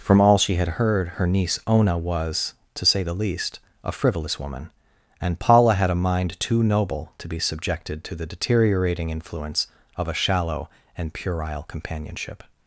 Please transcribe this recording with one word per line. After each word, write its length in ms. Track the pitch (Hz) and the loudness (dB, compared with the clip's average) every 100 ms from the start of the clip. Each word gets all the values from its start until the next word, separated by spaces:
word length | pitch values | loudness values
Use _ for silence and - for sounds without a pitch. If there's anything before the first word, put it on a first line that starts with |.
From 180 | - 98 | 6 6
all 200 | 101 101 | 8 6
she 160 | - | 4
had 240 | 90 87 82 | 0 0 0
heard, 300 | 113 104 87 | 0 0 -2
her 180 | - 87 | -2 0
niece 320 | 95 87 - - | 2 0 -4 2
Ona 280 | 110 104 | 4 4
was, 600 | 87 85 85 80 78 - _ _ | 2 -2 -2 -2 -4 -6 _ _
to 140 | - - | -2 0
say 160 | 101 | 0
the 100 | 85 | -2
least, 460 | 87 107 85 - - _ _ | -2 -4 -4 -8 -10 _ _
a 80 | - | -8
frivolous 480 | - 131 90 78 - | 0 0 0 -6 -6
woman, 320 | 71 65 76 _ _ _ _ _ | -6 -8 -12 _ _ _ _ _
and 180 | 87 87 | -4 -2
Paula 360 | - 120 120 | 6 6 8
had 160 | 95 92 | 4 2
a 60 | 90 | 2
mind 460 | 92 90 90 - | 2 0 -2 -4
too 220 | - 117 | -2 2
noble 520 | 110 104 98 71 78 - | 2 2 0 -4 -8 -12
to 100 | 85 | -8
be 120 | 85 | -6
subjected 640 | - 80 - 82 - 78 | -4 -6 -4 -6 -6 -10
to 100 | - | -8
the 120 | 82 82 | -8 -8
deteriorating 840 | - - 120 110 95 90 85 82 | -8 2 4 4 4 2 0 -2
influence 560 | 80 - 82 78 76 - _ _ - | -4 -6 -8 -6 -6 -8 _ _ -6
of 120 | 85 | -6
a 60 | |
shallow 560 | 80 - 92 85 73 73 _ _ - | -4 0 0 0 -4 -8 _ _ -8
and 180 | 80 | -8
puerile 500 | - 95 85 78 76 | -6 -4 -4 -4 -8
companionship. 800 | - 80 - 78 76 80 - - - _ | -8 -10 -8 -8 -8 -10 -12 -14 -18 _